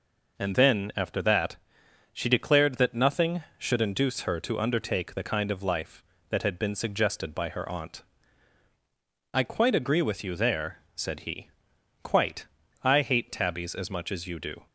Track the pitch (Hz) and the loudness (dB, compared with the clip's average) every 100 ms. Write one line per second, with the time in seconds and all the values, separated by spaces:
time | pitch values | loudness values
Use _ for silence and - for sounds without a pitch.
0 | _ _ _ _ 98 95 135 107 101 - | _ _ _ _ 0 4 4 4 -2 -4
1 | 92 98 90 101 85 - _ _ _ _ | -4 0 2 2 0 -8 _ _ _ _
2 | _ - 123 123 - 143 147 131 127 120 | _ -6 2 2 6 6 6 4 0 4
3 | 135 - 165 175 - _ - 117 107 98 | 2 2 0 -2 -8 _ -2 2 2 2
4 | 135 - - 85 - 110 113 120 - 95 | -2 0 -4 -4 -2 -2 0 0 0 -2
5 | 87 - - 107 104 98 95 85 80 - | -2 -8 -2 -2 0 0 0 0 -4 -14
6 | _ _ _ 101 107 90 104 104 110 101 | _ _ _ 0 0 0 -2 -2 -4 0
7 | 107 - 80 80 82 90 92 90 80 - | 0 0 -6 -4 -4 -4 -6 -6 -8 -14
8 | _ _ _ _ _ _ _ _ _ _ | _ _ _ _ _ _ _ _ _ _
9 | _ _ _ 131 127 - 240 208 127 160 | _ _ _ -2 -2 2 2 2 0 0
10 | 127 - 92 87 117 82 78 - _ - | 0 -2 -6 0 0 0 -4 -10 _ -8
11 | - 76 - 80 - _ _ _ _ _ | -6 -6 -8 -10 -14 _ _ _ _ _
12 | - 185 92 - - _ _ _ 127 143 | 0 2 2 -6 -18 _ _ _ 4 4
13 | 135 123 - - 92 85 87 92 92 92 | 4 0 0 -2 -2 -2 -6 -6 -4 -4
14 | - 92 90 85 80 - - | -4 -6 -4 -6 -6 -10 -14